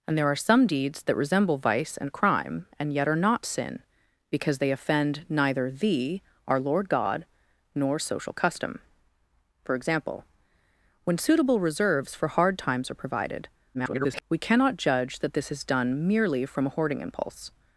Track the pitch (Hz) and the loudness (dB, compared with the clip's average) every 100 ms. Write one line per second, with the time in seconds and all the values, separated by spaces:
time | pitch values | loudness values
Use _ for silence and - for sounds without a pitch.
0 | - 156 147 143 - 233 240 143 139 - | -2 0 0 0 4 6 6 2 -2 -2
1 | - 110 143 190 196 139 127 110 151 - | -2 0 2 2 2 2 2 2 -2 -6
2 | 143 - 202 113 69 82 - - 147 143 | -8 2 2 2 0 -8 -10 -6 -2 0
3 | 143 160 196 233 - - 123 - _ _ | 2 2 2 0 -2 -4 -6 -8 _ _
4 | _ _ _ 147 - 139 139 135 - 151 | _ _ _ -2 0 0 0 0 2 2
5 | 147 147 - 151 139 131 127 131 220 147 | 2 -2 -2 2 2 2 -2 0 0 2
6 | 131 190 _ _ - 131 135 165 202 135 | 0 -4 _ _ -2 0 2 0 2 0
7 | 101 110 - _ _ _ _ 143 135 151 | 0 -4 -8 _ _ _ _ -2 0 -2
8 | - 95 - - 175 - - - _ _ | -2 -4 -6 -2 -2 -2 -8 -8 _ _
9 | _ _ _ _ _ _ - 127 143 160 | _ _ _ _ _ _ -4 -4 0 -2
10 | - - - _ _ _ _ _ _ _ | -2 -10 -14 _ _ _ _ _ _ _
11 | - 170 - 330 269 233 170 151 208 143 | -2 0 2 2 4 2 2 0 2 0
12 | - - 156 - 185 185 - 127 131 - | -2 -4 -2 2 2 2 -2 -2 -4 -10
13 | - 117 - - - _ _ 127 127 127 | -6 -4 -4 -6 -12 _ _ -6 -4 -2
14 | 139 - _ 165 - 233 269 196 151 127 | -2 -4 _ -6 2 2 2 0 0 0
15 | 127 - 147 147 - 143 - 131 123 135 | -2 -4 -4 -4 -4 -10 -2 0 0 0
16 | 175 214 214 131 131 - 139 - 156 143 | 0 2 0 0 -2 -2 -2 -2 -4 -4
17 | - - - - - _ _ | -6 -8 -8 -8 -20 _ _